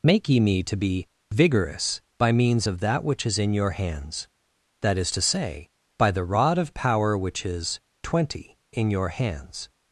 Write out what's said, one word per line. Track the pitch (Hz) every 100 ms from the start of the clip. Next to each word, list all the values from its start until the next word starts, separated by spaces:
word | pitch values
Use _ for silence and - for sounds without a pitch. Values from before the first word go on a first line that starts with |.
Make | 147 208 -
ye | 127
me | 107 95
to | 92
be | 104 98 92 - _ _
"vigorous | 107 165 117 80 - - - _ _
by | 117
means | 120 120 117 104
of | 90
that | 107 135
which | 151 135 120
is | 101
in | 104
your | 104 101
hands, | 90 92 76 73 - - _ _ _ _ _
that | 107 95
is | 87
to | -
"say, | - 190 120 73 - _ _ -
by | 107
the | 92
rod | 90 104 143 175
of | 156
power | - 127 110 107 104
which | 92 -
is | 98 87 85 - _ _
(twenty) | - 170 151 - - _ _
in | - 110
your | 98 92
hands. | - 120 73 69 - - _ _